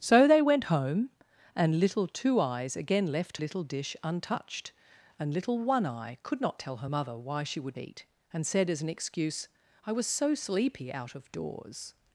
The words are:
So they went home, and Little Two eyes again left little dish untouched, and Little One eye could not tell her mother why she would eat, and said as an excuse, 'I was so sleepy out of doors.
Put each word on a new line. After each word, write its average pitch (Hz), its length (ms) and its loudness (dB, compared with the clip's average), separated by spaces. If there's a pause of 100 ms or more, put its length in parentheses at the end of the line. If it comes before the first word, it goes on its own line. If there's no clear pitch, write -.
So 247 240 8
they 311 140 10
went 285 320 4
home, 156 380 0 (440)
and 160 240 4
Little 190 280 2
Two 254 320 2
eyes 127 360 0
again 185 360 0
left 160 260 -4
little 151 260 -4
dish 139 400 -6
untouched, - 720 -6 (480)
and 147 120 -2
Little 233 280 -2
One 240 260 0
eye 117 380 -6
could 262 160 -4
not - 180 -4
tell 131 200 -8
her 139 120 -8
mother 139 300 -4
why 139 260 -6
she 147 160 -6
would 131 180 -8
eat, - 300 -14 (260)
and 160 140 -4
said 190 240 2
as 147 100 -2
an 160 80 -4
excuse, - 600 -6 (360)
'I 214 80 -4
was 233 140 -2
so 294 260 0
sleepy 196 580 -2
out 127 240 -8
of 139 160 -16
doors. - 600 -10 (220)